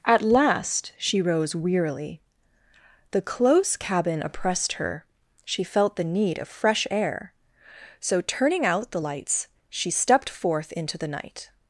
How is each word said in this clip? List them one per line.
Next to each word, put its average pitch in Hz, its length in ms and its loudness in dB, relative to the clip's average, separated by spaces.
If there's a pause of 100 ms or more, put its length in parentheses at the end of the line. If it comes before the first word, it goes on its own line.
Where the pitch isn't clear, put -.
At 226 180 4
last 233 720 2
she - 240 0
rose 165 320 0
wearily. 160 680 -2 (880)
The 196 100 2
close 285 560 4
cabin 170 480 -2
oppressed - 500 -2
her; 160 320 -6 (380)
she - 200 -4
felt 202 320 2
the 175 80 -2
need 180 340 0
of - 100 -8
fresh - 440 0
air. 196 420 -4 (680)
So, 180 220 0
turning 320 420 0
out 196 280 0
the 170 100 -2
lights, - 480 -4 (220)
she - 200 -6
stepped - 380 2
forth 160 460 -2
into 165 240 -6
the 160 100 -6
night. - 420 -10 (200)